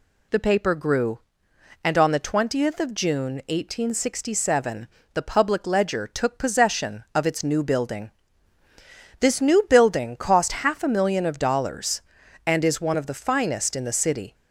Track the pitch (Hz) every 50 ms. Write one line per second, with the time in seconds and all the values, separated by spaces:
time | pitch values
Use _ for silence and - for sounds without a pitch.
0 | _ _ _ _ _ _ - 214 - 208 208 202 - 190 175 156 139 147 143 131
1 | 120 113 110 - _ _ _ _ _ _ _ _ _ _ - _ - 165 160 170
2 | 156 156 151 147 - - - 202 226 226 - 269 285 311 311 - 330 262 220 -
3 | 196 170 151 139 131 131 131 139 - - 160 170 - _ - - 233 233 226 -
4 | - 247 - - - 233 214 - - 196 160 139 123 123 113 107 113 - _ _
5 | _ _ _ 160 - - - 208 214 196 202 185 - 180 180 196 202 170 - 113
6 | 104 - _ - - 233 _ _ - 254 202 254 233 208 - - 147 107 107 107
7 | - _ _ 156 147 165 156 - - 147 147 156 147 143 135 127 123 117 110 104
8 | 107 113 _ _ _ _ _ _ _ _ _ _ _ _ _ - - - - -
9 | - - - _ - 262 247 - 269 277 330 392 427 - 269 240 233 220 175 151
10 | 120 113 123 - - 196 196 180 175 - - - - 277 302 - - 294 233 196
11 | 190 196 190 190 180 170 147 139 143 127 131 139 131 98 67 - - - - -
12 | _ _ _ _ _ - - - _ 165 165 165 156 160 156 - 170 160 160 160
13 | 143 143 139 - - - 254 277 254 175 123 107 - - - 135 127 120 117 -
14 | - 165 143 120 98 - _ _ _ _